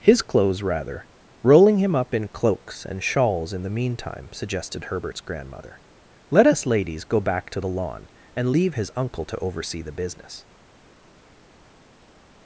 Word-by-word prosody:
"His 225 Hz, +3 st, +7 dB
clothes 100 Hz, 0 st, +1 dB
rather; 85 Hz, -6 st, -5 dB, 0.4 s
rolling 180 Hz, -, +9 dB
him 195 Hz, -1 st, +2 dB
up 125 Hz, -2 st, 0 dB
in 110 Hz, -2 st, -3 dB
cloaks -, -, -2 dB
and 95 Hz, 0 st, -8 dB
shawls 100 Hz, -11 st, +1 dB
in 95 Hz, -, -6 dB
the 95 Hz, -, -6 dB
meantime," 120 Hz, +3 st, -6 dB
suggested -, -, -7 dB
Herbert's -, -, -7 dB
grandmother. 70 Hz, -1 st, -12 dB, 0.5 s
"Let -, -, +8 dB
us 150 Hz, -, +4 dB
ladies 95 Hz, -10 st, -1 dB
go 115 Hz, -, +1 dB
back 95 Hz, -2 st, -3 dB
to 100 Hz, -, -5 dB
the 95 Hz, -, -5 dB
lawn, 90 Hz, -1 st, -6 dB, 0.2 s
and 125 Hz, +1 st, -2 dB
leave 160 Hz, +4 st, +2 dB
his 105 Hz, -4 st, -5 dB
uncle 125 Hz, -11 st, -5 dB
to -, -, -8 dB
oversee 85 Hz, -2 st, -6 dB
the 75 Hz, -2 st, -12 dB
business." 90 Hz, +4 st, -10 dB
100 Hz, 155 wpm, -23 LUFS, 90-125 Hz, 0.5 s, rolling